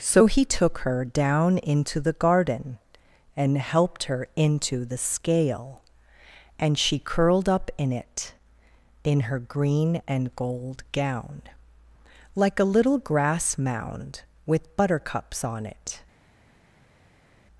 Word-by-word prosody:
So -, -, +8 dB
he 270 Hz, +5 st, +4 dB
took 170 Hz, -9 st, +1 dB
her 130 Hz, 0 st, -2 dB
down 150 Hz, +7 st, +2 dB
into 145 Hz, 0 st, -1 dB
the 160 Hz, +2 st, 0 dB
garden, 165 Hz, -, +1 dB, 0.6 s
and 140 Hz, 0 st, +2 dB
helped 165 Hz, +5 st, +1 dB
her 130 Hz, -2 st, -4 dB
into 150 Hz, -5 st, +1 dB
the 125 Hz, +1 st, -7 dB
scale, 135 Hz, -4 st, -1 dB, 0.7 s
and 155 Hz, -1 st, +1 dB
she 145 Hz, +1 st, +3 dB
curled 175 Hz, +6 st, +2 dB
up 190 Hz, 0 st, +1 dB
in 135 Hz, -4 st, -1 dB
it 120 Hz, -, -7 dB, 0.7 s
in 145 Hz, -1 st, +2 dB
her 135 Hz, +2 st, -3 dB
green 145 Hz, +6 st, 0 dB
and 130 Hz, -2 st, -3 dB
gold 125 Hz, 0 st, -7 dB
gown, 135 Hz, -5 st, -4 dB, 0.9 s
like 195 Hz, 0 st, +2 dB
a 195 Hz, -1 st, +4 dB
little 240 Hz, +6 st, +5 dB
grass 155 Hz, -, +1 dB
mound 115 Hz, -, -6 dB, 0.3 s
with 160 Hz, +1 st, -1 dB
buttercups 180 Hz, -7 st, -1 dB
on 110 Hz, -1 st, -6 dB
it. -, -, -11 dB
145 Hz, 120 wpm, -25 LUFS, 130-170 Hz, 0.9 s, So